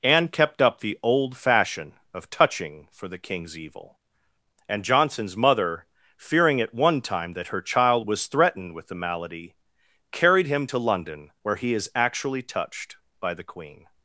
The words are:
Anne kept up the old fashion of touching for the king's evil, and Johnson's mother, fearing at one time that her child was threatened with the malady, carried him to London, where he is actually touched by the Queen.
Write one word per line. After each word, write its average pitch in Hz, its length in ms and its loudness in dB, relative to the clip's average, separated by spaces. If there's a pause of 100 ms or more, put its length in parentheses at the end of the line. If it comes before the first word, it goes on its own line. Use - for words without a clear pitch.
Anne 160 240 4
kept 151 340 0
up 123 180 4
the 107 240 -6
old 127 340 2
fashion 98 560 2 (200)
of 90 180 -14
touching 78 600 0
for - 160 -12
the 90 100 -10
king's 82 380 -8
evil, 78 420 -16 (680)
and 101 160 -4
Johnson's 123 500 2
mother, 107 520 2 (300)
fearing 156 440 2
at 110 120 -4
one 139 280 2
time 87 320 -6
that 87 160 -8
her 95 120 -4
child 120 460 2
was 104 220 -2
threatened 98 480 0
with 80 120 -12
the - 80 -10
malady, 85 600 -8 (560)
carried 180 340 4
him 143 220 -2
to 127 120 -4
London, 82 520 -2 (140)
where 104 120 -2
he 120 180 -2
is 101 220 -4
actually 127 460 -2
touched - 560 -8 (240)
by 87 120 -4
the 85 100 -10
Queen. 73 420 -18 (180)